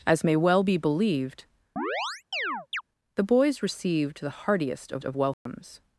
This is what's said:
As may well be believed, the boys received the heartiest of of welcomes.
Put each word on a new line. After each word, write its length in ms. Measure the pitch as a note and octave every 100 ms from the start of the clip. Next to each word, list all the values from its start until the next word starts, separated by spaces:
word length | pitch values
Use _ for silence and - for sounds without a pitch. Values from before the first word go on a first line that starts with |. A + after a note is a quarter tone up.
As 180 | - D#3+
may 120 | E3
well 280 | D#3 F3 F#3
be 140 | G3 F3+
believed, 680 | D3+ D3+ A3 C#3+ C3 - - _ _ - A4 E5+ A5 - _ - - A5 D#5 - _ _ _
the 80 | -
boys 380 | G3+ B3 D4 C4+
received 600 | G3 - F#3 D#3+ D3 D3+
the 80 | C#3+
heartiest 640 | - - G3+ C#3 - -
of 120 | C3+
of 120 | C3
welcomes. 680 | C3+ C3+ C3 B2+ - - - _